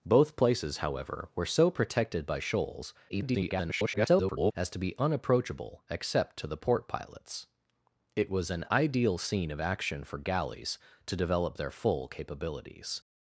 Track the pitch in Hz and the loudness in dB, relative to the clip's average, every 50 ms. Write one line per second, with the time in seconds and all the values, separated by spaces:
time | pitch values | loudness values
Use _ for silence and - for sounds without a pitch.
0 | _ 87 110 131 151 151 - - 127 120 123 - - 73 69 - 82 76 67 67 | _ 8 8 8 8 6 4 4 4 4 4 2 -2 -6 -4 -2 -2 -2 -2 -4
1 | - - - 69 - - _ - 87 - - - 165 180 - - 117 - - 120 | -6 -6 -8 -10 -10 -8 _ -4 -2 0 4 4 4 4 4 0 -2 2 2 0
2 | 113 - - 85 73 - 76 71 - - - 101 76 - - - - - - _ | 0 2 -2 -4 -2 -2 -4 -4 -2 0 0 0 0 -2 -4 -10 -12 -12 -14 _
3 | _ _ - 98 98 127 127 104 92 - 95 92 87 82 - - 104 - - 104 | _ _ -4 -4 0 0 0 0 0 0 0 -2 -2 -2 -2 -2 -2 -2 2 0
4 | 110 - 175 190 - 95 - - 78 - - - 92 - - 85 92 92 - - | 4 6 6 4 4 0 0 2 2 2 2 0 -4 -4 -2 -4 -4 -4 -2 0
5 | 135 156 156 139 - - 127 127 123 - - 65 57 57 - - _ _ 82 - | 0 0 0 0 2 4 4 4 2 -2 -8 -8 -8 -10 -12 -16 _ _ -6 -6
6 | - - - 113 - - _ - - 76 78 - - - 120 - - - - - | -4 0 0 0 0 0 _ -10 -8 -8 -8 -4 2 2 2 2 2 -4 -6 -6
7 | - - - - _ - - - - _ _ _ _ _ _ _ _ _ _ _ | -6 -12 -16 -20 _ -12 -12 -12 -12 _ _ _ _ _ _ _ _ _ _ _
8 | _ _ _ 107 101 - 95 95 85 80 90 85 80 - 104 127 156 151 131 127 | _ _ _ -2 0 0 0 -2 0 -2 -4 -6 -2 0 2 2 2 2 2 2
9 | 120 110 90 - - - 110 98 87 76 76 73 80 90 107 - - - - 71 | 2 2 2 0 -2 -2 -2 0 0 -2 -2 -2 -2 -2 -2 -2 -4 -6 -6 -6
10 | 65 - - 71 69 95 92 92 78 64 57 - 58 - - - - - - _ | -6 -8 -10 -6 -4 -2 0 0 0 -2 -6 -8 -8 -10 -10 -10 -14 -20 -20 _
11 | _ - 101 87 90 82 90 87 87 80 - - 76 67 - - - 113 87 69 | _ -6 -2 -2 0 2 2 0 0 -2 -2 -4 -6 -6 -6 0 0 0 0 0
12 | 65 67 - - 76 - 76 69 85 82 73 67 - - - 50 - - - - | -4 -8 -10 -12 -10 -10 -8 -6 -6 -6 -6 -6 -10 -12 -18 -14 -10 -10 -10 -10
13 | _ _ _ _ | _ _ _ _